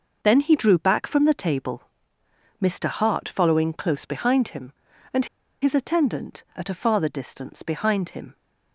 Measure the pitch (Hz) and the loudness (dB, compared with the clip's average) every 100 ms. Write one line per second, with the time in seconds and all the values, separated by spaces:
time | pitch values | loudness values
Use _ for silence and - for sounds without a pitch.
0 | _ _ 214 254 285 302 220 175 180 202 | _ _ 4 4 4 4 6 4 4 0
1 | - 285 294 294 180 135 131 123 _ _ | 0 2 2 2 0 -2 -4 -8 _ _
2 | _ _ _ _ _ _ 190 - 147 - | _ _ _ _ _ _ -2 0 -6 0
3 | 220 175 - - 170 160 160 160 185 143 | 0 0 -4 0 2 2 0 -4 -4 -4
4 | - 135 240 269 240 - 127 _ _ _ | -6 -4 0 0 0 -6 -14 _ _ _
5 | - 262 254 _ _ _ 277 277 - 339 | -4 -4 -4 _ _ _ 0 0 0 0
6 | 277 139 - - _ - 175 185 233 214 | 0 -2 -8 -14 _ -10 -8 -2 0 0
7 | 156 147 - - 131 - - 156 214 202 | 0 -4 -10 -12 -14 -10 -8 -2 -2 -2
8 | 180 - 123 - _ _ _ | -4 -8 -14 -20 _ _ _